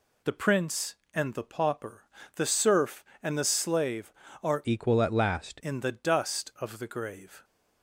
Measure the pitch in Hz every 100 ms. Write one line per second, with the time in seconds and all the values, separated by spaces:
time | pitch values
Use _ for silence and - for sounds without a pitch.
0 | _ _ - - - 196 165 - - -
1 | _ 160 139 120 - - 156 143 110 -
2 | _ - - - 151 - 220 190 139 -
3 | _ - 165 147 143 - - 165 143 113
4 | 104 _ - - 160 147 - 117 - 117
5 | 104 110 110 95 - - 151 135 131 117
6 | 160 160 117 - - - 117 110 117 120
7 | 110 98 95 - _ _ _ _